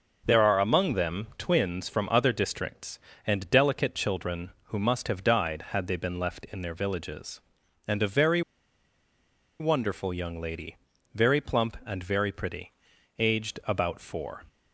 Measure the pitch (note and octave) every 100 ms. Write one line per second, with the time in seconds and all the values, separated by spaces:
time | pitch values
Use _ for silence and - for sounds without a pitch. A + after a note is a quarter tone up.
0 | _ _ - A#2 G#2+ G2 G2+ D#3 F#3+ G2
1 | E2 F2 G#2 - - E3+ F#2+ F2 - A2
2 | G2+ A#2+ B2 A2 G2 - - - - -
3 | - - - G2+ F#2+ B2+ C#3+ - C3+ -
4 | A2+ F#2 F2+ E2+ F2+ - _ G#2 G#2+ B2
5 | - F#2 G#2 A2+ E2 D#2 - G2+ F2+ F2
6 | F2+ F2+ F2+ - - F#2 F2 E2 G2 F#2
7 | E2 D2+ - - _ _ _ _ - G#2
8 | G2+ G#2 D#3 E3+ - _ _ _ _ _
9 | _ _ _ _ _ _ D#3 D3+ G#2+ -
10 | F#2+ F2+ F2 E2+ E2 D#2+ - - _ _
11 | _ G#2+ A2+ D3 - B2 A2+ - - F#2+
12 | F2+ G2 G2+ - F#2 E2+ F2+ _ _ _
13 | _ - A2+ A2 A2 - - G2 F2 -
14 | - E2 C2 - - _ _